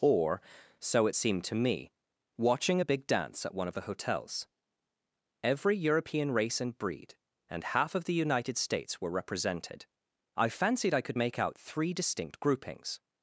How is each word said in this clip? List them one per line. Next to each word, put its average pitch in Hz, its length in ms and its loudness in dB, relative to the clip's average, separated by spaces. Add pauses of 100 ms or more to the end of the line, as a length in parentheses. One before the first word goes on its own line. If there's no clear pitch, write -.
Or, 90 400 4 (380)
so 113 280 4
it - 80 0
seemed 98 300 0
to - 100 -4
me, 110 380 0 (440)
watching 123 440 2
a 180 60 2
big 139 240 0
dance 85 380 -2
at - 100 -6
one 92 120 -2
of 90 60 -6
the 95 80 -6
hotels. - 640 -4 (960)
Every 143 320 2
European 151 560 0
race 113 300 2
and 123 160 -4
breed, 85 380 -4 (340)
and 85 140 -4
half 143 320 0
of 175 100 -2
the 180 80 0
United 143 440 2
States - 440 -2
were 87 100 -2
represented, 90 760 -4 (500)
I 117 120 4
fancied 202 440 0
I 135 80 2
could 113 160 -4
make 120 240 0
out 95 180 0
three 160 380 -4
distinct 87 460 -4
groupings. 131 600 -2 (220)